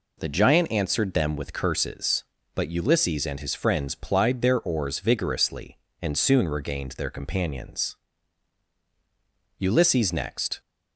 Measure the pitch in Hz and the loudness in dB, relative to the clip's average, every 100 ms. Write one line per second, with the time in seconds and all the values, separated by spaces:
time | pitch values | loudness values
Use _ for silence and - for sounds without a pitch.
0 | _ _ 78 76 107 160 170 107 98 - | _ _ -4 4 6 6 2 0 0 0
1 | 104 87 76 73 69 - 92 80 62 - | 0 2 0 -2 -4 -2 -2 0 -4 -4
2 | - - _ _ _ - 80 85 95 165 | -4 -4 _ _ _ -4 -2 0 2 2
3 | - 76 73 69 71 - 117 95 69 - | 2 -2 -2 -4 -6 -2 0 0 -2 -6
4 | - 95 113 127 123 127 95 80 69 - | 0 2 2 2 0 0 0 -2 -2 -2
5 | 107 123 82 64 - 67 - - _ _ | 0 0 0 -2 -2 -4 -12 -18 _ _
6 | 76 73 - 135 87 73 71 69 67 - | -4 0 4 4 4 -2 -2 -4 -6 -6
7 | 69 - 71 95 85 67 55 - - - | -6 -6 -4 -2 -2 -4 -8 -6 -8 -8
8 | _ _ _ _ _ _ _ _ _ _ | _ _ _ _ _ _ _ _ _ _
9 | _ _ _ _ _ _ 95 120 175 131 | _ _ _ _ _ _ 2 4 4 2
10 | 95 82 53 - - - _ _ _ | 0 -2 -4 -6 -6 -8 _ _ _